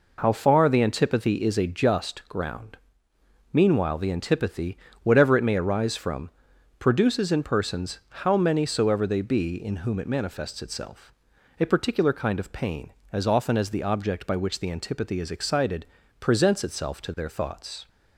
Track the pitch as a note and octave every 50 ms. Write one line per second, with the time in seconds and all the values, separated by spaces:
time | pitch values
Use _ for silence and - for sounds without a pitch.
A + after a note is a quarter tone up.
0 | _ _ _ - - A2+ A2+ - - C#3 C#3 D#3 D#3+ D3+ B2+ B2 A#2 G#2+ - -
1 | C#3+ - - A2+ - A#2 G#2 - - A2 G#2 G#2+ F#2 F2 F2 - C3 A#2+ G#2+ F2
2 | - - - - - _ - F#2+ E2+ D2 A#1 - - A2 - _ _ _ _ _
3 | _ _ _ _ _ _ _ _ _ _ - C#3+ F#3 G3+ D#3+ G#2+ F2+ D#2+ D#2 E2
4 | F#2+ F#2+ F2+ F2 - - D#3+ - - F2+ - - E2+ F2+ F#2+ _ - - - _
5 | _ A2+ A#2 C3+ C#3+ C3 C3 A#2+ A#2 A2+ G#2+ F#2+ F2 G2 G2 G#2 A2+ A2+ - -
6 | - F2 D2+ C2+ D#2+ E2 _ _ _ _ _ _ _ _ _ _ - C3 A#2+ C#3+
7 | A3 B3 A#3 - G#3 E3+ F3 D3+ D3 - A#2+ G#2 G2+ - - F2+ F2+ F#2 - -
8 | _ _ - - - F3+ G3 G3 F3+ E3 D#3 D#3 D3+ D3 - - A2 G#2+ G#2+ G#2
9 | G#2+ G2 G#2 G2 G2 A2+ C3 A2 E2+ E2 F2+ - - G#2 G2+ F2 E2 A#2+ G#2+ F#2+
10 | - - C3 C#3 G#2+ F2+ - - D2+ - - - - - - - - - - -
11 | - - _ _ _ _ _ _ _ _ _ _ E3 - - E3 - - A3+ -
12 | E3+ D3 C3+ - - A2 G2+ F2+ F#2 - - - C3+ G2+ E2 C#2+ C#2 - _ _
13 | _ - - G#2 F#2+ A2 G#2 A#2+ - - A#2 A2 G#2 G2 G#2+ F#2+ - G2+ G#2+ G#2
14 | G2+ G#2+ F2+ F2 - - F#2+ F#2 F#2+ F#2+ - - - F2+ E2+ E2+ - - C3+ -
15 | - - G2+ F2+ E2+ D#2+ E2+ - - - D3+ C#3+ C#3 G#2+ F2+ E2+ - - _ _
16 | _ _ _ _ - - A#2+ G#2+ D#3+ G3 G3+ - - E2+ - - - C#2+ C#2+ -
17 | - - E2+ - D#2+ D#2 - - D2 - - - - - - - - _ _ _
18 | _ _ _